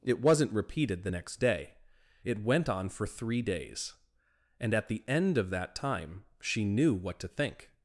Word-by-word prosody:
It 125 -1 +2
wasn't 150 +2 +6
repeated 105 - -1
the 95 - -2
next 90 -1 -5
day; - - +1 0.5
it 115 -3 -2
went 130 +9 +3
on 95 +1 -1
for 95 +3 -4
three 120 +3 -2
days; - - -4 0.7
and 115 -2 +1
at 110 -1 +1
the 110 -1 -4
end 170 +7 +3
of 95 -5 +1
that 90 -1 -4
time 95 - -4 0.2
she 110 - 0
knew 115 +10 +4
what 90 -2 -6
to - - -7
think. - - -4
110 Hz, 185 wpm, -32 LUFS, 95-130 Hz, 0.7 s, wasn't